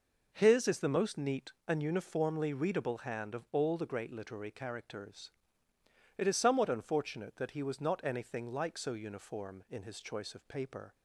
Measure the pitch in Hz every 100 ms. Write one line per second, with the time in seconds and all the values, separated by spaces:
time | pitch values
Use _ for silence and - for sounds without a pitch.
0 | _ _ _ - 214 247 - - 151 143
1 | 214 - 139 135 - _ - 160 147 180
2 | - 165 156 156 151 135 170 165 127 117
3 | 135 110 104 117 - 143 151 165 160 123
4 | 113 117 107 107 104 - 131 117 - 107
5 | 101 - - _ _ _ _ _ _ _
6 | _ - 196 - 233 262 202 117 - 151
7 | - 120 104 - 127 147 135 127 143 185
8 | 147 123 113 123 120 131 165 - 147 113
9 | 107 101 - 110 98 95 - 117 98 101
10 | - 107 101 101 _ 143 131 101 104 _